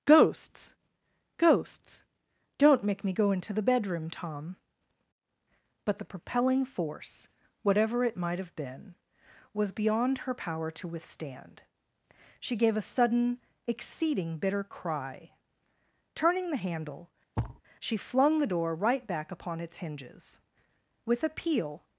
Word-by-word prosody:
Ghosts! 310 +2 +6 0.6
Ghosts! 335 -1 +3 0.6
Don't 285 -5 +8
make 200 -1 -1
me 195 -2 0
go 205 +1 +3
into 195 +2 -2
the 215 - 0
bedroom, 195 -9 +1
Tom." 165 0 -8 1.3
But 205 - 0
the - - -7
propelling 250 +8 +1
force, 175 - -7 0.3
whatever 220 +4 +3
it 235 -5 0
might 175 0 -2
have 180 -2 -8
been, 150 +6 -9 0.6
was 210 -2 0
beyond 225 +6 +1
her 255 - -3
power 160 -8 -4
to 160 +2 -8
withstand. 160 -5 -11 0.8
She 245 - -3
gave 225 -1 +4
a 215 - +1
sudden, 240 +2 +2 0.3
exceeding 235 - -2
bitter 200 +4 0
cry. 155 -8 -7 0.8
Turning 355 +2 +2
the 300 - 0
handle, 165 - -6 0.7
she 225 - -2
flung 270 +9 +4
the 295 - +3
door 165 -3 0
right 240 +8 +1
back 155 -4 -4
upon 170 -2 -6
its 170 0 -9
hinges. 145 -7 -11 0.7
With 240 +3 +1
a 315 - +3
peal 235 - -2
200 Hz, 130 wpm, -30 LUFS, 165-245 Hz, 1.3 s, Don't